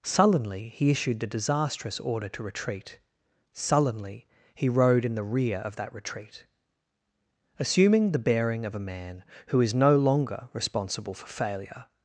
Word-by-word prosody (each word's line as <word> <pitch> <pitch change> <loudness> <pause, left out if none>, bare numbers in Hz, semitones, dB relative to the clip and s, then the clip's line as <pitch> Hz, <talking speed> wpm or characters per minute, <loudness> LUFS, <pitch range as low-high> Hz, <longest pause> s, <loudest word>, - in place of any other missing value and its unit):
Sullenly 115 - +2
he 145 +5 +1
issued 135 -5 0
the 115 - -4
disastrous 115 0 -2
order 115 -3 -4
to 115 - -10
retreat, 100 -1 -8 0.5
sullenly 120 -7 -1 0.3
he 135 - -1
rode 125 -1 +4
in 115 -2 -2
the 105 - -4
rear 115 -2 -1
of 105 0 -9
that - - -8
retreat, - - -11 1.1
assuming 205 +2 +5
the - - 0
bearing 115 -1 0
of 105 - -7
a 105 - -6
man 90 -1 -11 0.2
who 130 - +3
is 115 -2 +2
no 140 +3 +6
longer 135 -2 +1
responsible 100 0 -4
for - - -15
failure. 100 -1 -7
115 Hz, 150 wpm, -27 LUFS, 105-135 Hz, 1.1 s, no